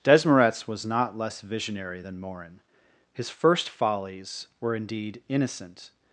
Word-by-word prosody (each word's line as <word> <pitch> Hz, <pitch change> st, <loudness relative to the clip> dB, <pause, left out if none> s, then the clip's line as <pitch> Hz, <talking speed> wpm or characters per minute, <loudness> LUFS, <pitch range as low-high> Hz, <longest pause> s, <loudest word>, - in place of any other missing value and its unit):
Desmarets 135 Hz, -6 st, +7 dB
was 110 Hz, -1 st, -6 dB
not 115 Hz, -1 st, 0 dB
less 110 Hz, -1 st, -6 dB
visionary 100 Hz, -4 st, -6 dB
than 95 Hz, 0 st, -12 dB
Morin: 90 Hz, -2 st, -13 dB, 0.5 s
his -, -, -7 dB
first 165 Hz, +1 st, +3 dB
follies 95 Hz, -2 st, -4 dB
were 115 Hz, -1 st, -1 dB
indeed 110 Hz, +1 st, -7 dB
innocent. 130 Hz, -10 st, -4 dB
110 Hz, 125 wpm, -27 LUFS, 95-120 Hz, 0.5 s, Desmarets